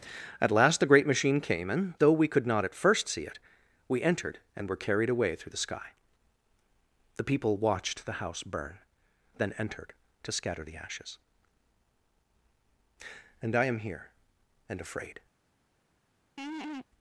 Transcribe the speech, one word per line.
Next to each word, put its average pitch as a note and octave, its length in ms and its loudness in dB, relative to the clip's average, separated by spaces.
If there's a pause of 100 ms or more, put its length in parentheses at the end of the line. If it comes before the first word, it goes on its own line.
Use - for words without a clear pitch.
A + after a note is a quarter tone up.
(380)
At A#2 120 4
last, A#2+ 280 6
the E3 60 4
great C#3+ 220 8
machine C#3+ 340 2
came, F2 280 -2
and F3 300 -2
though D3+ 140 8
we D#3 160 4
could B2+ 180 2
not G#2+ 180 2
at - 100 -4
first - 340 2
see - 140 -6
it, - 160 -12 (480)
we B2+ 160 0
entered D#3+ 360 0 (160)
and G2+ 140 -6
were F#2+ 80 -2
carried A2 320 2
away A2+ 260 2
through - 160 -12
the - 60 -10
sky. - 360 -8 (1200)
"The A#2 80 -4
people B2 320 0
watched G2+ 500 0
the A2 140 -6
house E2+ 240 -8
burn, E2+ 340 -8 (600)
then G2+ 200 -2
entered, - 360 -8 (280)
to G#2+ 100 -8
scatter F2 300 -6
the D#2 140 -14
ashes. - 420 -14 (2250)
"And A#2 140 0
I B2 80 4
am B2 140 0
here, G#2 340 -10 (560)
and F#2+ 120 -6
afraid." - 400 -10 (1800)